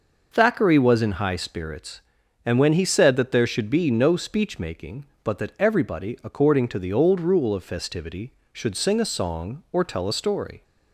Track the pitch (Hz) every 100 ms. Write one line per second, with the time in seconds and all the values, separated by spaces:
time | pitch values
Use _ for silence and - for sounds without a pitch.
0 | _ _ _ - 226 - 202 151 123 117
1 | 110 90 98 90 - 87 80 73 - -
2 | _ _ _ _ 117 120 147 160 185 -
3 | 160 131 123 123 120 - 104 147 165 113
4 | 143 175 - 214 214 - 82 82 78 117
5 | - _ - - 107 - 214 214 113 80
6 | 95 - 107 - 147 139 120 104 90 104
7 | 170 190 165 190 120 98 - 87 - 90
8 | 80 87 120 _ _ - 117 98 - 220
9 | 226 - 90 82 85 139 _ 175 180 -
10 | 92 - 208 190 101 - _ _ _